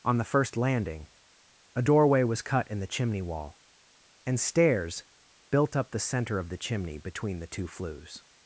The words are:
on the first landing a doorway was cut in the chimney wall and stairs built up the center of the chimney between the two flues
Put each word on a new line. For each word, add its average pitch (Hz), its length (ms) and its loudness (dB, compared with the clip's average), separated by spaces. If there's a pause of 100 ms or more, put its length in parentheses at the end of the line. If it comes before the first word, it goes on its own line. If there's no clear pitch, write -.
on 120 140 2
the 117 60 2
first 135 340 0
landing 110 520 -2 (640)
a 127 80 0
doorway 143 420 6
was 113 180 0
cut - 300 -2
in 104 80 -4
the 95 80 -4
chimney 113 340 -2
wall 80 380 -8 (680)
and 127 120 0
stairs 113 640 0 (480)
built 143 240 2
up 135 160 -2
the - 160 -4
center 117 320 -2
of 87 120 -6
the 90 60 -6
chimney 87 420 -4
between 92 400 -6
the 82 80 -8
two 92 200 -6
flues 80 560 -10 (240)